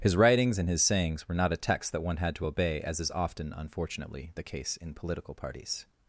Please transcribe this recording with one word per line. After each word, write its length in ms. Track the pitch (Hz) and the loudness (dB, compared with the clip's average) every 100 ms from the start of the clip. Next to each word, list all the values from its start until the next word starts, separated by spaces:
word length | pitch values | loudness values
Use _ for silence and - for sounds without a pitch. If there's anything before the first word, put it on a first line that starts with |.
His 140 | 104 | 4
writings 420 | 87 117 123 123 101 | 6 8 8 4 2
and 100 | 87 | 2
his 140 | 85 | 2
sayings 480 | - 98 82 80 - | 4 4 2 -2 -2
were 60 | |
not 180 | 87 90 | 2 2
a 40 | 82 | 2
text 340 | - 90 - | 2 0 0
that 100 | 82 | -2
one 160 | 85 80 | -2 0
had 160 | 85 76 | 0 0
to 100 | 80 | -2
obey 340 | 85 87 76 | 2 0 0
as 220 | - 78 | -2 -4
is 100 | 82 | -4
often 400 | 87 87 - 78 | -2 -2 -2 -8
unfortunately 800 | - 78 - 82 - 73 71 78 | -6 -8 -4 -4 -4 -8 -10 -10
the 80 | 82 | -10
case 360 | - 73 - - | -8 -8 -6 -6
in 160 | 82 | -8
political 400 | 73 85 82 - | -8 -4 -4 -6
parties. 520 | 67 73 69 - - - _ | -10 -8 -10 -8 -10 -10 _